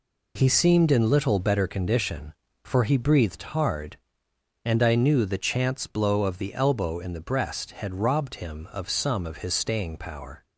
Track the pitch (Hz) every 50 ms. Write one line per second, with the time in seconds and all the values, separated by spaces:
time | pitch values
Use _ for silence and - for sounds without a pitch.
0 | _ _ _ _ _ _ _ - 131 131 - - - 175 175 175 170 151 143 117
1 | 113 110 139 147 - - 107 95 92 104 101 98 95 90 - 98 92 90 113 120
2 | - - - 76 73 76 - _ _ _ _ _ _ - - 127 117 104 139 127
3 | 117 143 151 143 117 95 - - - - - 156 156 120 80 76 76 76 - _
4 | _ _ _ _ _ _ _ _ _ _ _ _ _ 120 113 113 120 117 117 120
5 | 120 143 151 131 107 95 98 - - - - 123 127 131 131 - - - _ 107
6 | 107 101 104 104 104 95 92 92 98 98 - - 135 143 139 110 92 82 82 87
7 | 92 92 87 82 82 - 127 135 110 - - - - - - - - 98 92 92
8 | 104 120 139 156 147 123 - - - 82 78 78 82 - - 98 92 - - -
9 | - 143 123 98 87 80 80 - - 92 - - - - 113 110 95 85 80 -
10 | - 85 78 71 67 67 71 - _ _ _